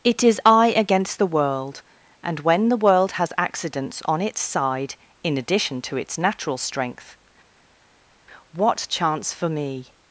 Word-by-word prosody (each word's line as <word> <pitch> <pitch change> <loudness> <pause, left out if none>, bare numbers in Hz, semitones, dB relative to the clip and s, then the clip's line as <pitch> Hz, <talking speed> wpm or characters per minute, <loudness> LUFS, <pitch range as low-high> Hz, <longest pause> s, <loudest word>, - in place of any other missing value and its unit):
It 240 0 +2
is 230 -2 +5
I 225 +1 +8
against 195 -4 +1
the 200 - +3
world; 140 -4 -2 0.4
and 170 -3 -5
when 165 +9 +3
the 245 - +2
world 190 -3 +4
has 175 -2 -2
accidents 165 -6 -4
on 155 0 0
its 210 +3 -3
side 135 0 -2 0.3
in 155 -5 -1
addition 135 - -1
to 135 - -6
its - - -5
natural 185 -6 -2
strength, 125 -1 -6 1.4
what - - 0
chance 155 -3 -1
for 170 - -4
me!' 135 -5 -7
165 Hz, 150 wpm, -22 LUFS, 135-200 Hz, 1.4 s, I